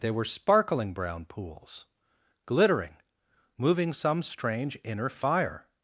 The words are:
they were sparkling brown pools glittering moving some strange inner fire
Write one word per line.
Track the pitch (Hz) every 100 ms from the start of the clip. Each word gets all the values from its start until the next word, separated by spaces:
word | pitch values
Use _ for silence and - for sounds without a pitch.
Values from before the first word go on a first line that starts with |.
they | 117
were | 110
sparkling | 113 - - 214 214 143 104
brown | 92 87 82
pools | 82 - 90 - - - - _ _ _ _ _ -
glittering | 127 208 143 80 - _ _ _ _ _ -
moving | 135 175 170
some | 143 151 160
strange | 160 - 120 113 139 -
inner | 113 113 131
fire | - 131 170 120 71 _ _